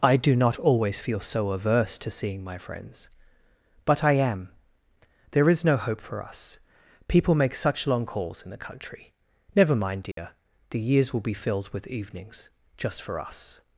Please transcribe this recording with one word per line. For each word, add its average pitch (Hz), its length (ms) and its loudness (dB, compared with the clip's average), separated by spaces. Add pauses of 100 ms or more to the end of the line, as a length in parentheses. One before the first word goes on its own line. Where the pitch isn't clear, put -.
I 135 140 6
do 131 180 4
not 120 220 2
always 113 420 2
feel 110 200 -4
so 104 320 -2
averse 107 480 0
to - 100 -6
seeing 98 340 -4
my 92 140 -10
friends. - 500 -12 (800)
But 147 180 2
I 147 100 4
am 117 360 0 (800)
there 147 180 4
is 170 140 2
no 156 140 4
hope 110 240 -4
for 104 200 -10
us; - 380 -4 (480)
people 170 280 4
make 139 200 2
such - 300 0
long 120 220 0
calls 87 360 -6
in 90 80 -14
the 98 60 -14
country. - 560 -14 (420)
Never 160 200 6
mind, 98 280 0
dear, 85 260 -10 (420)
the 120 80 -4
years 131 340 2
will 113 80 -2
be 107 140 -4
filled 98 340 -2
with - 180 -8
evenings, 104 600 -10 (280)
just - 260 -4
for 85 160 -6
us." - 420 -8 (160)